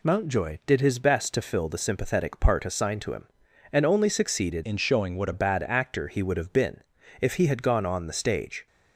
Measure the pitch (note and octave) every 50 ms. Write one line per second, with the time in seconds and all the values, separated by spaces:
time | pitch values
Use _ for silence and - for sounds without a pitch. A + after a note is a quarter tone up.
0 | - D#3+ F3+ G#3+ A3 D#3 B2 A2 E2+ D#2 D#2 - _ - C#3+ B2+ C#3 C#3+ B2 B2
1 | B2+ C#3+ C#3 A#2 - - - B2 - - - F#2+ D#2+ D#2+ D2 - - - G2+ -
2 | - - - G2 E2+ D2+ - _ - - G2 D2 - F#2 - - A2 G2+ G#2+ G#2
3 | - - - G#1 - _ _ _ _ _ _ _ _ - - D3 D3 D3+ G3 G#3+
4 | G#3 G#3 - - G#3+ - - - G2+ E2+ D#2+ E2 D#2 A2 G#2 G2 - - C3+ A2+
5 | G2 F#2 F2+ F#2 G2+ F#2+ F#2+ G2 G2+ G2 F#2+ F#2 D2+ - A#2+ B2+ C3 _ - F#2
6 | D2 D2 - G2+ F#2+ F#2 F#2 E2+ E2 F#2 _ C3 A#2+ D#2 - - _ _ _ _
7 | _ - - - - B2+ - - F3+ C#3+ C#3 A#2+ - B2+ A#2+ A2 G2 F2+ F2+ F2+
8 | E2+ D#2+ - - - A#2+ G#2 D2 G1+ - - - - _ _ _ _ _ _